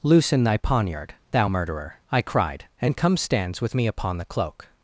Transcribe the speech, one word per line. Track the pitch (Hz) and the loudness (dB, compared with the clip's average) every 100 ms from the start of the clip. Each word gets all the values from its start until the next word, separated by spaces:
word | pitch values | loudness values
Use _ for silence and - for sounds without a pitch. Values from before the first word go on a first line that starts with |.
"Loosen | 147 165 - 135 | 6 4 6 2
thy | 117 107 | 2 2
poniard, | - 127 98 78 76 - _ | 0 0 0 -6 -12 -18 _
thou | 123 101 | 0 2
murderer," | 95 85 78 76 - _ | 0 -2 -6 -10 -16 _
I | 131 | -2
cried, | - 123 85 71 - _ | 0 -2 -2 -6 -18 _
"and | 123 | -2
come | - 175 185 | 0 0 0
stands | - 117 90 87 | 0 0 -2 -4
with | - | -4
me | 127 113 | 0 -2
upon | - 92 87 | -2 -4 -4
the | |
cloak." | 85 - 82 - - _ | -6 -4 -4 -8 -20 _